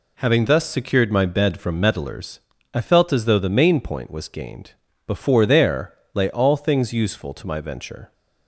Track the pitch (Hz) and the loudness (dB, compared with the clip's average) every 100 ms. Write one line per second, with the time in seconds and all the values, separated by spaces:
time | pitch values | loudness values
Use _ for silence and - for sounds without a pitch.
0 | _ _ 127 117 113 156 - - - 131 | _ _ 0 2 4 2 0 -8 0 0
1 | 113 104 92 95 101 87 90 82 104 92 | 2 2 0 2 0 0 -6 0 0 0
2 | 67 55 - - _ _ _ 117 - 170 | -8 -10 -14 -20 _ _ _ -8 2 2
3 | 175 131 110 104 90 107 170 156 - 71 | 4 0 2 2 2 2 2 2 -2 -8
4 | 60 78 - - 62 53 - _ _ _ | -8 -10 -10 -12 -12 -14 -18 _ _ _
5 | - 104 - 123 104 151 113 67 - _ | -8 -4 2 4 6 4 4 0 -8 _
6 | _ 104 95 113 131 147 - 139 120 117 | _ -2 -2 0 0 0 0 0 0 -2
7 | 107 - 69 69 98 78 76 64 - - | -4 -4 -12 -10 -8 -6 -6 -10 -12 -16
8 | - _ _ _ | -18 _ _ _